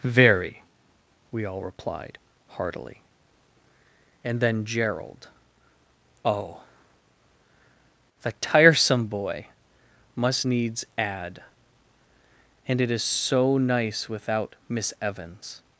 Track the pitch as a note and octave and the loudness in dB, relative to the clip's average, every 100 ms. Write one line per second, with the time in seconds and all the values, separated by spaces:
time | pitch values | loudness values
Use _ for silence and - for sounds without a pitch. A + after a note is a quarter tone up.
0 | C3 A#2+ B2 F#2+ E2+ - - _ _ _ | 4 8 8 6 0 -12 -20 _ _ _
1 | _ _ _ A2+ G2+ F#2+ F#2 - - D#2+ | _ _ _ -6 -6 -6 -10 -8 -8 -8
2 | - - _ _ _ - F2+ - - - | -12 -18 _ _ _ -6 -6 -6 -14 -16
3 | _ _ _ _ _ _ _ _ _ _ | _ _ _ _ _ _ _ _ _ _
4 | _ _ A#2+ A#2 A#2 A2+ G#2+ A#2 A2+ F2 | _ _ -4 0 0 0 -2 -2 -2 -4
5 | - - - - _ _ _ _ _ _ | -10 -18 -20 -20 _ _ _ _ _ _
6 | _ _ A#2 G#2 G2 - - - _ _ | _ _ -2 -2 -6 -14 -20 -20 _ _
7 | _ _ _ _ _ _ _ _ _ _ | _ _ _ _ _ _ _ _ _ _
8 | _ _ A#2+ - - D#3 E3 D#3 - B2+ | _ _ -8 -6 2 8 8 8 2 2
9 | A2 G#2 F#2+ F2 - - _ _ _ _ | 0 -4 -4 -6 -10 -20 _ _ _ _
10 | _ - B2 C3 C3 A#2+ A#2 A2+ - - | _ -2 0 0 0 0 -2 -6 -8 -4
11 | G#2 G2 F2 - - _ _ _ _ _ | -4 -4 -10 -14 -20 _ _ _ _ _
12 | _ _ _ _ _ _ - B2+ B2 A#2 | _ _ _ _ _ _ -4 0 0 0
13 | - - - C3 C3 C3+ B2+ B2 A2+ - | -2 -4 0 2 2 2 2 0 -2 -6
14 | - G#2+ - A2 G#2 - - A#2+ G#2 - | -8 -8 -4 -4 -4 -12 -8 -6 -6 -6
15 | G#2+ G2 E2+ F#2+ - - _ | -8 -8 -16 -16 -18 -20 _